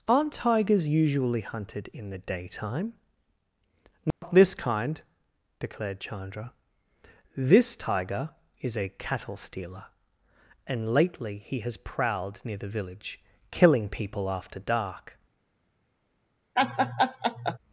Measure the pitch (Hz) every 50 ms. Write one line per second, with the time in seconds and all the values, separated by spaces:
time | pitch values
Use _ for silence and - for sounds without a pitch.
0 | _ - 247 277 311 202 - - - 240 226 220 214 196 214 196 160 147 151 160
1 | 160 151 139 139 127 123 120 113 104 - - 110 104 - - 104 98 - - 135
2 | 107 101 98 92 - - 95 90 90 90 - - 110 104 113 147 196 233 - _
3 | _ _ _ _ _ _ _ _ _ _ _ _ _ _ _ _ _ _ _ _
4 | _ 156 - _ - - 170 180 196 185 - - - 131 113 107 110 135 156 -
5 | _ _ _ _ _ _ _ _ _ _ _ _ - 110 - - 110 101 98 98
6 | - - 110 98 95 98 98 107 110 123 _ _ _ _ _ _ _ _ _ _
7 | - - - _ _ _ _ 135 131 127 170 247 233 - - - - - 104 92
8 | 92 98 98 107 143 160 _ _ _ _ _ _ - 127 107 113 98 95 _ -
9 | - - 135 123 - - 101 - - - - 95 90 87 92 95 - - _ _
10 | _ _ _ _ _ _ _ _ _ _ - _ _ - 131 117 113 110 117 139
11 | 170 180 - - 120 107 101 104 - - 143 120 104 123 117 - _ - - -
12 | 127 117 107 95 90 101 101 - - 120 104 98 117 101 104 110 95 90 92 101
13 | - - - - _ _ _ _ _ _ - - 185 170 143 117 107 98 - -
14 | 107 98 - 104 98 95 95 92 - - - 95 92 - 117 117 104 95 90 -
15 | _ - - _ _ _ _ _ _ _ _ _ _ _ _ _ _ _ _ _
16 | _ _ _ _ _ _ _ _ _ _ _ 240 269 247 - - 247 240 - -
17 | - 254 - - - 240 - - - - - - _ _